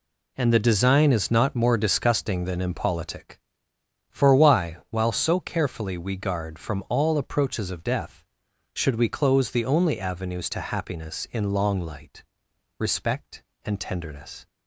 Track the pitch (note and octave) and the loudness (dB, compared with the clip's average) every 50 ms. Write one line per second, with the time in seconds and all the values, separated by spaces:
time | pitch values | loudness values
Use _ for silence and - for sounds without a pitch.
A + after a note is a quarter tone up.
0 | _ _ _ _ _ _ _ - B2+ A#2+ A#2 A2+ G#2+ A#2 A2 G2 B2+ B2+ C3+ D3 | _ _ _ _ _ _ _ 0 2 4 4 4 4 2 2 4 4 4 6 6
1 | D#3 D3 C3 G#2+ - - A2+ A2+ B2+ D3 - A#2+ A#2 A#2+ A#2+ G#2+ A2 G2 - - | 6 4 4 2 2 2 2 2 2 2 0 0 2 2 2 2 2 0 0 2
2 | - A#2+ A2+ - - - F#2+ F2+ F2+ F2+ F2+ F2+ F#2 F2+ F2 - - G2+ F2 E2 | 2 0 0 0 -2 -2 -2 -2 -2 -2 -2 -2 -2 -2 -2 -2 -2 -2 -2 -2
3 | E2+ - - - - - - _ _ _ _ _ _ _ _ _ _ _ _ _ | -6 -8 -10 -14 -14 -18 -20 _ _ _ _ _ _ _ _ _ _ _ _ _
4 | _ _ _ - C#3+ C#3 C3+ C3 D#3 D3+ B2+ G2 E2+ E2 E2+ - _ _ - A2 | _ _ _ 2 4 6 6 8 8 6 6 4 0 -4 -8 -12 _ _ -2 0
5 | A2+ A#2 - - - - E3+ F#3 _ - - E3 D#3 - - - A2 F#2+ F#2 F2 | 0 0 0 0 0 0 0 0 _ -4 -2 -2 -2 -2 -2 -6 -6 -4 -4 -4
6 | E2+ G2 G2 F#2 - G2+ F2+ E2+ D#2+ D#2+ D#2+ - - - G#2 G2 - _ A#2+ C3 | -4 -4 -6 -4 -4 -4 -4 -4 -6 -8 -10 -10 -6 -4 -4 -4 -2 _ -2 0
7 | D3+ D#3+ D#3 D3+ C#3 _ - D3 C#3+ C3+ - - G#2 F2 F#2 E2 - A#2+ B2+ A#2 | 0 0 0 0 -2 _ -2 -2 -2 0 -2 -4 -4 -4 -6 -6 -2 -2 -2 -2
8 | D#2+ - - - _ _ _ _ _ _ _ _ _ _ _ - - C#3 A#2 A2+ | -4 -6 -14 -20 _ _ _ _ _ _ _ _ _ _ _ -2 0 0 2 2
9 | A#2+ G#2+ - - D3 C3+ C3+ C3+ B2+ - - A#2+ A2 A#2+ C#3+ E3+ F#3 E3+ B2 - | 0 0 2 0 2 4 4 2 2 2 -2 -2 0 2 2 2 2 0 0 -2
10 | F#2+ F#2 F#2 F2+ F#2+ F2+ F2+ F2+ F2 - - G#2 F#2 - G#2 G2+ - - F2 E2 | -4 -6 -4 -4 -4 -4 -4 -4 -4 -4 -6 -6 -6 -4 -4 -4 -4 -6 -8 -8
11 | D#2+ D#2+ - - - - - A2+ G#2 G2+ G2 G2 G2+ G#2 G2 F#2 F2 E2 D2+ D2 | -8 -8 -8 -10 -10 -6 -4 -2 -2 0 0 2 2 2 0 0 -4 -6 -8 -12
12 | C#2+ - _ - _ _ _ _ _ _ _ _ _ _ _ _ A2 G#2+ - - | -16 -18 _ -20 _ _ _ _ _ _ _ _ _ _ _ _ -2 -2 -2 0
13 | _ A#2 B2 D3 _ _ - - _ _ _ _ _ A2 G#2 - - - F#2+ F2+ | _ -4 -4 -4 _ _ -20 -20 _ _ _ _ _ -6 -4 -4 -4 -6 -6 -6
14 | E2 D#2 D2+ D#2 - - - - - _ _ _ _ | -6 -8 -10 -12 -14 -16 -18 -18 -20 _ _ _ _